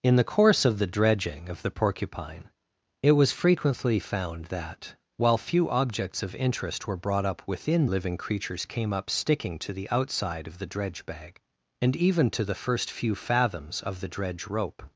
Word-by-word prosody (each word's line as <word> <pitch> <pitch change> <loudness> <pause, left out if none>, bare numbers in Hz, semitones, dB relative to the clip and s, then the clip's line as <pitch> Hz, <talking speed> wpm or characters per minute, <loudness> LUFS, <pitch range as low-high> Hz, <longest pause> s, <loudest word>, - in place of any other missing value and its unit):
In 125 0 +6
the 125 -1 +4
course 210 -6 +7
of 110 -5 +3
the 105 - +1
dredging 95 -4 +1
of 90 - -9
the - - -1
Porcupine, - - -4 0.5
it 145 - +8
was 145 -2 +6
frequently 140 -10 +2
found 85 -5 -5
that, 85 -2 -9 0.2
while 115 0 +5
few 175 +8 +1
objects 120 -7 -1
of 95 -1 -6
interest 125 0 -2
were 100 -3 -3
brought 100 +2 -1
up 95 - -4
within 150 - +1
living 95 -5 -1
creatures 90 -3 -4
came 110 -3 -4
up 95 -1 -3
sticking 90 - 0
to 100 - -6
the 95 +1 -7
outside 105 - -1
of 80 +2 -12
the 95 -1 -9
dredge 100 -3 -5
bag, - - -12 0.4
and 125 +1 +2
even 175 -4 +3
to 110 - -2
the 100 -1 -3
first 125 -1 -1
few 110 -3 -2
fathoms 100 -8 0
of 95 -2 -6
the 95 - -6
dredge 90 0 -6
rope. 110 +1 -4
105 Hz, 185 wpm, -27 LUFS, 90-125 Hz, 0.5 s, it